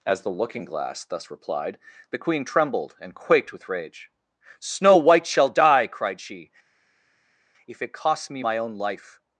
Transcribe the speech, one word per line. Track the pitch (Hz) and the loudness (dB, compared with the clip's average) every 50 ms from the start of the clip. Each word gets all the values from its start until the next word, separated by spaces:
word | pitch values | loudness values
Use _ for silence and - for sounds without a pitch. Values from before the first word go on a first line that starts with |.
| _ | _
As | 107 98 95 - | -2 -4 -2 -4
the | 104 | -8
looking | 92 87 113 117 - 117 90 | -4 -4 -6 -6 -6 -12 -12
glass | - 80 76 69 64 69 - - | -8 -8 -8 -8 -8 -10 -14 -12
thus | _ - 82 - - | _ -10 -10 -10 -14
replied, | - - _ - 82 73 76 95 101 _ _ - - - - _ | -18 -14 _ -8 -8 -6 -6 -8 -10 _ _ -20 -20 -20 -14 _
the | - | -12
queen | 120 - 170 165 147 131 | -6 -4 -4 -4 -4 -4
trembled | - - 165 156 135 113 95 78 - _ _ | -2 0 0 0 0 -2 -6 -6 -8 _ _
and | 82 92 - | -18 -18 -18
quaked | - - - 165 143 - - - | -18 2 2 2 2 2 -2 -18
with | - - - | -18 -10 -8
rage. | 95 90 82 76 _ - - _ _ _ _ _ _ _ _ - - _ | -8 -8 -8 -10 _ -20 -20 _ _ _ _ _ _ _ _ -20 -20 _
"Snow | - - - - 185 196 196 | -12 -12 -8 2 6 8 8
white | 175 143 160 170 175 170 | 8 8 6 6 6 4
shall | - - 160 143 | 0 2 2 2
die," | 131 107 - 160 156 139 131 117 | 2 4 4 4 6 6 4 2
cried | 101 - - 110 101 98 - | 0 -4 -4 -4 -4 -4 -8
she, | - - 107 87 80 _ _ _ _ _ _ _ _ _ _ _ _ _ _ _ _ _ _ _ _ _ _ _ _ | -14 -16 -16 -16 -18 _ _ _ _ _ _ _ _ _ _ _ _ _ _ _ _ _ _ _ _ _ _ _ _
"if | - 113 _ | -20 -12 _
it | 127 113 | -10 -10
costs | - - - 156 156 - - - | -10 -2 -2 0 0 0 -4 -12
me | 139 131 | -10 -6
my | 127 113 113 | -4 -2 -2
own | 113 113 113 110 | -2 -4 -6 -6
life!" | 101 101 104 98 - - - - _ _ _ _ | -6 -4 -4 -6 -6 -12 -20 -20 _ _ _ _